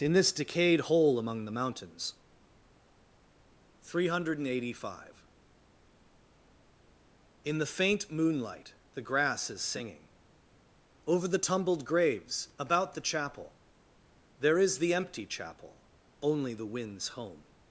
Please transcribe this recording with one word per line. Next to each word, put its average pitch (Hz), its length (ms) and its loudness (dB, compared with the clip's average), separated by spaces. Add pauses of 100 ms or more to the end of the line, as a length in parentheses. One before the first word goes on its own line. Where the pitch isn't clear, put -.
In 151 120 2
this 185 180 6
decayed 170 500 4
hole 151 380 6
among 113 260 -4
the 107 60 -6
mountains 110 640 -6 (1700)
three 175 240 -2
hundred 165 340 -2
eighty 123 500 -4
five - 320 -18 (2250)
In 151 140 -2
the 151 80 0
faint 202 440 0
moonlight, 156 640 -2 (220)
the 127 80 -8
grass 131 480 0
is 98 100 -10
singing 113 460 -8 (1000)
Over 175 220 2
the 180 100 0
tumbled 180 480 0
graves, 147 720 0
about 180 380 0
the 156 120 -6
chapel 143 460 -6 (880)
There 151 180 4
is 185 220 4
the 170 160 2
empty 180 320 -4
chapel, - 540 -12 (420)
only 143 320 0
the 110 100 -6
wind's 107 440 -8
home. 92 360 -12 (240)